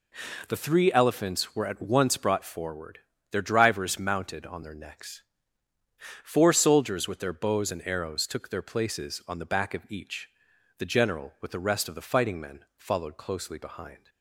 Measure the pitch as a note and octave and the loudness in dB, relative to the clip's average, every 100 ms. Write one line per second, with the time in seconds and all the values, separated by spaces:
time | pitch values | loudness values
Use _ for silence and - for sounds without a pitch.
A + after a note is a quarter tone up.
0 | _ - - - - G#2+ C#3+ E3+ F#3 B2+ | _ -16 -14 -14 -8 -6 2 4 6 6
1 | B2 - G2 F2+ - - G2+ G2+ G2 C3 | 6 2 -4 -2 -4 -4 -4 -4 2 4
2 | C3 - G#2 F#2+ - - E2 D#2 E2 - | 4 2 2 0 -2 -8 -8 -10 -16 -20
3 | _ _ _ G2+ F#2+ A2 A#2 G2+ F#2 - | _ _ _ -4 2 8 8 6 -4 -4
4 | G2 G2 F#2 D#2 D2+ F2 D#2+ D#2 D2+ - | -2 -2 -4 -12 -12 -12 -12 -14 -16 -16
5 | - - _ _ _ _ _ _ _ _ | -16 -18 _ _ _ _ _ _ _ _
6 | - - - D3 E3 D#3+ D#3 D3 A#2+ F2+ | -18 -18 -2 6 6 6 6 6 4 -4
7 | - F#2+ F#2+ D#2+ G#2+ G#2+ G2+ F2+ F#2 F#2 | -6 -6 -6 -2 0 0 -2 -6 -4 -4
8 | E2 D2+ - - - F#2+ - A#2 A2+ - | -4 -6 -4 -6 -6 -8 -4 -4 -2 -4
9 | C#2+ - - E2+ D#2+ G2 G2 F2+ - G2 | -8 -10 -8 -10 -2 -2 -2 -6 -8 -12
10 | - - - _ _ _ _ _ F2 A#2+ | -10 -14 -14 _ _ _ _ _ -2 2
11 | A2+ D#2+ C#2 _ - F#2 F#2+ G2+ - D#2+ | 2 -2 -10 _ -10 -4 -2 -2 -4 -8
12 | - C3 A#2 F2 D2 C#2+ _ _ - F#2+ | 0 0 0 -4 -10 -16 _ _ -4 -4
13 | D#2 D2+ - F#2 - D#2 - - D#2+ C2 | -4 -12 -8 -6 -6 -12 -12 -14 -16 -18
14 | _ _ | _ _